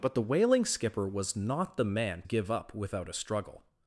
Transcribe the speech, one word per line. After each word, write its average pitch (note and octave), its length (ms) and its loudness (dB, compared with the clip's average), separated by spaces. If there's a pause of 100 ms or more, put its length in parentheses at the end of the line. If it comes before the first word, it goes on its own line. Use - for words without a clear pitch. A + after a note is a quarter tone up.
But C3 140 0
the B2 80 4
whaling G#3+ 420 4
skipper G#2 420 0
was G2 300 -2
not C3 400 0
the B2 80 2
man G2+ 380 0
give A2 300 0
up - 220 -2
without G2 360 -4
a E2+ 40 -8
struggle. - 500 -4 (240)